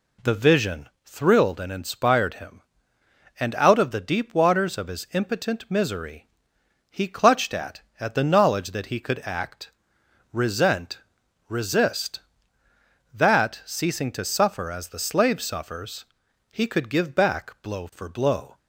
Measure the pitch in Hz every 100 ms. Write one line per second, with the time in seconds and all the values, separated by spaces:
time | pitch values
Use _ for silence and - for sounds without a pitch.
0 | _ _ 123 104 135 160 104 80 73 _
1 | _ - 147 226 110 85 92 95 87 -
2 | 120 127 95 - 85 - _ _ _ _
3 | _ _ _ - 120 117 151 220 160 113
4 | - 190 233 165 165 180 190 - 90 87
5 | - 180 196 233 - 226 - 196 180 95
6 | 80 78 _ _ _ _ _ _ _ -
7 | 196 - 220 254 - 95 69 - _ _
8 | 113 135 147 190 190 101 92 104 - 120
9 | - - - 87 - _ - _ _ _
10 | _ _ _ 113 120 104 180 95 87 -
11 | _ _ _ _ _ 113 104 190 202 -
12 | - - _ _ _ _ _ _ _ _
13 | _ 110 175 196 110 - - - 165 -
14 | 131 - 95 - 202 - 85 87 90 85
15 | - 165 247 208 - 87 - 85 101 -
16 | - _ _ _ _ - 226 170 120 143
17 | 170 139 196 80 - - 107 101 87 -
18 | 87 101 135 117 - -